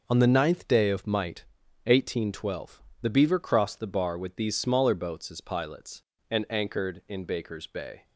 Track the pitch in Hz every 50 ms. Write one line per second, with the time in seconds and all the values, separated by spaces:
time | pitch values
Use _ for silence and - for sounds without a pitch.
0 | _ _ 120 123 123 123 127 131 139 160 175 - - - 127 113 107 101 98 92
1 | - 107 101 101 92 85 - - - - _ _ _ _ _ _ _ 120 123 135
2 | 131 - - 120 110 104 98 - - 101 92 82 - - - _ - - - _
3 | - 117 101 135 147 151 180 175 - - 127 113 104 - - _ 113 98 98 98
4 | 90 87 85 87 92 92 _ - 113 107 101 - - 123 123 127 135 127 107 87
5 | 90 85 82 - - - 85 - _ - 98 87 80 78 76 - _ - - -
6 | _ _ _ _ _ _ 117 110 107 - 110 107 107 101 - 104 95 95 87 95
7 | _ _ 104 95 90 80 90 85 82 - 82 78 - - _ 87 71 64 52 50
8 | _ _ _